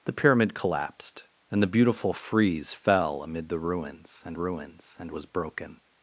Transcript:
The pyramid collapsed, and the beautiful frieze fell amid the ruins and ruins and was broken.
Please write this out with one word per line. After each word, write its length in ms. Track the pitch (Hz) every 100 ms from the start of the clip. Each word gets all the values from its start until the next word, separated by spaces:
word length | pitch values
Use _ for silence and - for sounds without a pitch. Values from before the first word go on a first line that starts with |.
The 80 | -
pyramid 400 | - 147 123 107
collapsed, 720 | - 95 76 76 - - - - _ _
and 100 | 101
the 60 | 98
beautiful 460 | 107 120 110 98
frieze 600 | 87 - 110 104 78 71
fell 480 | - - 95 80 71
amid 280 | 76 82 80
the 100 | 85
ruins 640 | 85 90 73 76 80 -
and 120 | 85
ruins 640 | 80 90 85 71 - - -
and 120 | 85
was 160 | 78 73
broken. 540 | 90 80 - 80 78 _ _